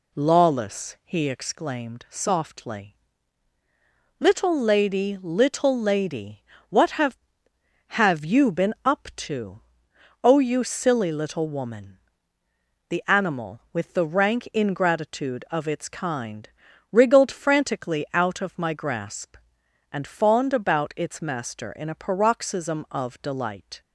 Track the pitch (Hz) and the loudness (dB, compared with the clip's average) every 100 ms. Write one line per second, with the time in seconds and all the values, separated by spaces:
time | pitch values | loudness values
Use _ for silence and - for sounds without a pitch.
0 | _ - 147 170 170 131 101 - - - | _ -2 4 6 6 4 -6 -10 -14 -16
1 | _ 175 147 123 - - 156 123 117 120 | _ -4 -4 -4 -10 -8 -8 -8 -10 -14
2 | - - - 180 151 - 123 101 101 _ | -16 -8 -2 -2 -2 -12 -12 -12 -12 _
3 | _ _ _ _ _ _ _ _ _ _ | _ _ _ _ _ _ _ _ _ _
4 | _ _ 339 392 370 311 220 208 202 190 | _ _ 2 4 0 2 2 4 2 0
5 | 196 196 185 175 277 - 277 254 208 202 | -2 -6 -4 2 2 2 0 2 0 0
6 | 190 120 101 107 _ - _ 196 330 - | -2 -6 -10 -16 _ -20 _ 2 2 2
7 | 285 - _ _ _ _ _ _ _ - | -2 -2 _ _ _ _ _ _ _ 2
8 | 208 160 156 240 269 165 196 - 254 294 | 2 2 2 2 4 2 -2 0 0 -2
9 | - - - 135 101 110 _ _ _ _ | -6 -14 -8 -8 -8 -14 _ _ _ _
10 | _ _ 240 285 247 254 233 - 254 247 | _ _ 6 6 4 -2 -2 0 0 2
11 | 180 151 151 - 156 143 123 107 98 95 | 0 -2 -4 -4 -4 -4 -8 -10 -16 -20
12 | _ _ _ _ _ _ _ _ _ 175 | _ _ _ _ _ _ _ _ _ -6
13 | - 196 190 131 104 110 _ 170 165 180 | 2 2 2 -4 -8 -14 _ -6 -2 -2
14 | 160 180 196 240 - 220 208 175 180 160 | 0 2 2 0 -4 -2 0 2 0 0
15 | 151 - 139 123 - 165 151 151 - - | -4 -6 -6 -6 -6 -6 -4 -6 -8 -8
16 | 180 147 113 107 - _ - _ _ 202 | -6 -4 -8 -12 -16 _ -20 _ _ 4
17 | 254 277 269 - - 285 277 - - 151 | 8 8 6 0 2 2 2 -4 -4 -4
18 | - 170 180 - 190 - 165 156 151 117 | -2 0 0 -2 -8 -4 -4 -4 -4 -4
19 | 104 - - _ _ _ _ _ _ 143 | -6 -12 -16 _ _ _ _ _ _ -10
20 | 139 - 214 226 269 269 196 156 151 - | -10 2 4 4 2 0 0 0 -2 -6
21 | 170 - 160 123 - - 110 - 156 156 | -8 -6 -6 -6 -8 -10 -12 -10 -10 -8
22 | - 185 214 233 - 190 160 156 - 143 | -4 2 2 2 -4 -6 -4 -6 -4 -6
23 | 123 - 147 135 117 98 _ - _ | -6 -6 -8 -4 -6 -8 _ -20 _